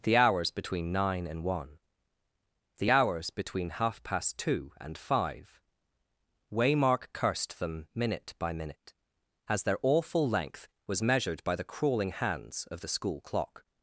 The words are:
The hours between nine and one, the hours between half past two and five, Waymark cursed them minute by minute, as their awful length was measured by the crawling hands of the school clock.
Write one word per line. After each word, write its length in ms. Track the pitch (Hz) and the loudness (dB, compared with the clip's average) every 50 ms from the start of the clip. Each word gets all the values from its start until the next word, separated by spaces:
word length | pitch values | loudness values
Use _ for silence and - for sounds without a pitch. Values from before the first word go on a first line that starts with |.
| - | 2
The 140 | 110 113 | 4 6
hours 320 | 120 123 117 101 87 85 - | 8 8 6 6 4 0 -2
between 420 | _ 104 92 - 95 87 82 85 | _ -4 -6 -4 -4 -2 -2 0
nine 360 | 90 95 98 98 92 90 87 | 0 2 2 2 0 -2 -4
and 160 | 80 78 82 80 | -4 -6 -4 -2
one, 340 | 90 92 82 71 69 73 _ _ _ _ _ _ _ _ _ _ _ _ _ _ _ _ _ _ _ _ - | -2 -2 -2 -4 -10 -16 _ _ _ _ _ _ _ _ _ _ _ _ _ _ _ _ _ _ _ _ -2
the 120 | 101 107 | 2 4
hours 400 | 127 139 131 107 87 82 82 - | 4 4 4 2 0 -2 -6 -6
between 380 | _ - 98 - - 95 87 85 | _ -6 -6 -2 -2 -2 -2 -2
half 340 | - - 113 113 110 - | -2 0 -2 -2 -2 -4
past 360 | _ - 98 92 - - - - | _ -4 -4 -2 -2 -2 -4 -2
two 340 | - 165 135 82 69 67 _ - | -2 -2 -2 -2 -4 -8 _ -14
and 180 | - 78 78 - | -12 -12 -10 -12
five, 640 | - - 139 120 92 78 60 - - - - _ _ _ _ _ _ _ _ _ _ _ _ _ _ _ _ _ _ _ | -2 0 2 2 2 0 -4 -8 -16 -20 -20 _ _ _ _ _ _ _ _ _ _ _ _ _ _ _ _ _ _ _
Waymark 600 | 107 110 120 135 147 147 139 131 127 123 - _ | 0 2 2 4 4 4 4 4 4 2 -2 _
cursed 480 | - - - 107 87 - - - - - | -6 0 0 0 0 0 -6 -8 -6 -6
them 280 | 92 82 80 80 78 _ _ | -4 -4 -4 -6 -10 _ _
minute 400 | 113 120 117 98 - _ - - _ | -2 -2 -2 -2 -4 _ -16 -8 _
by 160 | 85 85 82 | -4 -4 -4
minute, 400 | 80 80 76 71 _ _ - _ _ _ _ _ _ _ _ _ _ _ - | -4 -6 -8 -10 _ _ -20 _ _ _ _ _ _ _ _ _ _ _ -2
as 160 | 107 107 - | -2 0 2
their 140 | 101 98 - | 0 0 2
awful 460 | - 131 143 165 160 - - 165 151 123 | 2 4 4 4 2 2 0 2 2 4
length 400 | 107 95 78 69 - - - - _ _ _ | 2 0 0 -4 -8 -14 -18 -20 _ _ _
was 160 | - 98 95 | -4 -2 0
measured 400 | 113 117 131 131 - 90 82 - | 2 2 2 2 2 -2 -4 -4
by 140 | _ 92 90 | _ -2 -2
the 80 | 85 92 | -2 -4
crawling 480 | - - - 151 147 127 110 101 92 | -10 -4 0 0 2 2 2 0 -2
hands 560 | 87 - 123 107 85 67 53 53 - - - - | -2 -2 -2 -2 -2 -4 -6 -10 -10 -10 -8 -8
of 100 | - 92 | -10 -8
the 60 | - | -4
school 340 | 92 - - - 98 80 69 | -4 -4 -2 -2 -2 -4 -4
clock. 420 | _ - - 95 76 _ _ - _ _ _ _ | _ -2 -2 -2 -2 _ _ -20 _ _ _ _